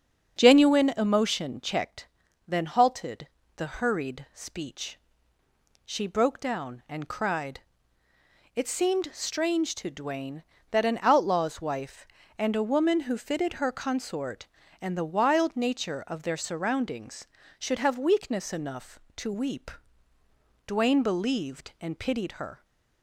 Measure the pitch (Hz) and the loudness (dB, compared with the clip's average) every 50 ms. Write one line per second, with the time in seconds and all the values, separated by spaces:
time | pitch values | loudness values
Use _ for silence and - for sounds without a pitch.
0 | _ _ _ _ _ _ _ - 233 240 277 285 294 285 285 285 277 269 - - | _ _ _ _ _ _ _ 8 10 10 10 10 10 8 6 6 4 4 2 0
1 | 214 208 208 214 226 - - - 175 139 113 - - - - 156 90 _ _ - | 2 2 4 2 2 2 -2 -4 -4 -8 -8 -8 -8 -4 -2 -2 -2 _ _ -20
2 | - _ _ _ _ _ _ _ _ - 175 175 165 156 - 247 247 254 254 - | -20 _ _ _ _ _ _ _ _ -2 -2 -2 -2 0 4 6 6 6 4 -2
3 | - 139 110 _ - _ _ _ _ _ _ - 131 123 - - - 240 220 170 | -10 -10 -10 _ -14 _ _ _ _ _ _ -8 -8 -8 -6 -4 -2 -2 0 -2
4 | 139 135 131 135 139 _ _ - - - _ 175 156 131 - - - - - _ | -4 -6 -8 -10 -16 _ _ -16 -16 -12 _ -10 -10 -10 -10 -12 -12 -12 -12 _
5 | _ _ _ _ _ _ _ _ _ _ _ _ _ _ _ _ _ - - - | _ _ _ _ _ _ _ _ _ _ _ _ _ _ _ _ _ -12 -6 -6
6 | 208 185 - 214 226 277 269 - - 262 233 180 143 131 123 123 _ - 143 156 | -6 -4 2 2 2 2 0 -4 -6 -6 -4 -4 -6 -10 -12 -14 _ -10 -8 -8
7 | 143 - - - 220 202 175 160 143 139 135 - _ _ _ _ _ _ _ _ | -8 -8 -6 -4 -2 -2 -2 -4 -4 -8 -12 -14 _ _ _ _ _ _ _ _
8 | _ _ _ _ _ _ _ _ _ _ _ 247 262 - - - 359 370 381 381 | _ _ _ _ _ _ _ _ _ _ _ -6 -4 -4 -2 0 2 2 2 2
9 | - 294 - - - - - 302 320 339 339 330 320 - - - - 170 147 147 | -2 -4 -8 -8 -8 -6 -2 -2 0 0 2 0 0 -2 -4 -8 -8 -10 -10 -8
10 | 143 143 139 135 135 135 139 156 - _ _ _ _ _ - 220 220 226 233 226 | -8 -8 -6 -6 -8 -10 -10 -12 -16 _ _ _ _ _ 0 2 2 2 0 2
11 | - 220 277 294 180 190 185 175 165 156 - - 160 151 143 135 135 - - - | 4 6 6 6 4 4 2 2 0 -2 -4 -6 -4 -4 -4 -4 -6 -10 -14 -20
12 | - _ _ _ - _ _ - 214 220 214 220 220 214 269 302 311 330 330 339 | -20 _ _ _ -20 _ _ -2 -2 0 0 0 0 2 2 2 4 4 2 2
13 | 277 247 247 226 - - 285 302 349 339 - - 285 254 254 - - 269 254 262 | 0 -2 -4 -4 -2 -4 -2 0 0 -2 -2 -2 -4 -4 -4 -4 -4 -2 -2 -2
14 | - - - 151 139 127 107 _ - _ _ _ _ - - _ 190 185 180 175 | -4 -6 -8 -6 -6 -6 -8 _ -16 _ _ _ _ -20 -16 _ -6 -4 -2 -2
15 | 165 156 170 202 233 269 302 330 330 320 - 247 240 247 247 - - 180 147 135 | -4 -2 0 2 4 4 4 4 2 2 0 -2 -2 -2 -2 -4 -6 -6 -6 -8
16 | - - 165 160 156 170 160 160 - - 180 160 175 214 254 269 247 185 139 117 | -6 -8 -10 -6 -4 -4 -4 -4 -4 -8 -6 -4 -2 -2 0 0 -2 -4 -6 -10
17 | 107 131 - - - _ _ _ - - - _ - - 262 233 240 277 247 247 | -10 -14 -16 -18 -20 _ _ _ -20 -20 -16 _ -4 -4 -4 0 0 0 0 0
18 | 262 320 403 403 - - 233 190 - - - 165 151 139 131 127 - - - - | 2 4 4 4 2 -4 -6 -6 -4 -6 -8 -6 -6 -8 -8 -10 -12 -16 -20 -20
19 | - _ _ - - 226 202 208 262 285 180 - _ - - - _ _ _ _ | -20 _ _ -8 -6 -6 -4 -4 -4 -4 -4 -6 _ -16 -18 -18 _ _ _ _
20 | _ _ _ _ _ _ _ _ _ _ _ _ _ - 202 214 226 247 277 277 | _ _ _ _ _ _ _ _ _ _ _ _ _ -4 0 2 4 4 4 4
21 | 240 220 185 175 190 247 277 226 156 135 131 - - - _ _ - 165 160 _ | 4 2 0 2 0 0 0 0 -2 -6 -8 -12 -18 -20 _ _ -8 -8 -8 _
22 | - - 254 233 190 160 - - 143 85 - - _ _ _ _ _ _ _ _ | -2 -2 -2 -2 -2 -6 -6 -10 -10 -12 -12 -16 _ _ _ _ _ _ _ _